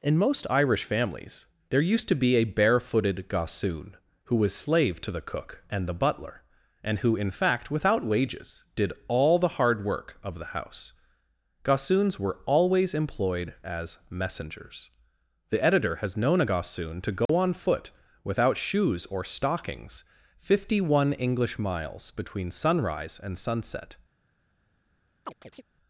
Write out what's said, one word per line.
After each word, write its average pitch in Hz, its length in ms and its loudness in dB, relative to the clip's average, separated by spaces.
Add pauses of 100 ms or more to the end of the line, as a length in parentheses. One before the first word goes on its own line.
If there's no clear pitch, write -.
In 151 140 4
most 233 320 2
Irish 131 340 4
families 107 600 -4 (240)
there 147 180 2
used 226 200 0
to 202 80 4
be 123 200 4
a 113 200 2
barefooted 104 760 2
gossoon, 85 680 -2 (300)
who 120 100 0
was 107 180 2
slave 143 480 0
to - 100 -6
the 87 100 -4
cook - 480 -10
and 95 180 -2
the 87 120 -4
butler, - 420 -2 (420)
and 107 160 -2
who, 113 160 4
in 101 160 -2
fact, - 400 -2
without 196 320 0
wages, - 640 -2 (100)
did 98 160 2 (160)
all 143 320 4
the 170 200 0
hard 117 260 2
work - 360 -4
of 85 180 -8
the - 120 -10
house. - 400 -8 (720)
Gossoons 185 560 2
were 98 260 -2
always 185 480 2
employed 92 600 -2 (100)
as 85 360 -8 (100)
messengers. - 800 -8 (600)
The 98 140 2
Editor 120 340 2
has 98 200 -4
known 147 240 2
a 135 40 2
gossoon 87 600 -2
to 110 80 -2
go 120 240 0
on 185 180 2
foot, - 380 -2 (340)
without 120 320 2
shoes 156 500 0
or 95 160 -4
stockings, 95 840 -6 (320)
fifty 202 440 0
one 143 320 4
English 123 460 0
miles 87 540 -4
between 92 400 -6
sunrise 92 680 -2
and 95 180 -8
sunset. - 640 -6 (1900)